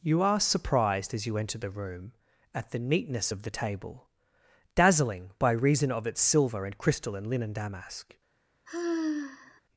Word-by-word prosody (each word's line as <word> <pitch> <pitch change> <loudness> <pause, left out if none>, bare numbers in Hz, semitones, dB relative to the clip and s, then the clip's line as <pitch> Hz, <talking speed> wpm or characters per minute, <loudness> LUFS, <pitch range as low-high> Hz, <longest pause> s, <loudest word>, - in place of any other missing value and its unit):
"You 165 +2 +3
are 205 +1 +4
surprised 115 - +2
as 115 -1 -4
you 110 -2 -3
enter 110 +1 -4
the 100 - -6
room 95 +1 -10 0.4
at - - -7
the 120 - -4
neatness 125 - -1
of 105 -2 -6
the 115 - -8
table, 105 -3 -7 0.7
dazzling 135 - +5
by 125 -3 +4
reason 140 +4 +3
of 115 -1 -4
its 115 - -2
silver 125 -11 +4
and 100 0 -10
crystal 140 -9 -1
and 100 +2 -9
linen 120 -3 -3
damask. 105 -3 -10
115 Hz, 155 wpm, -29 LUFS, 100-140 Hz, 0.7 s, dazzling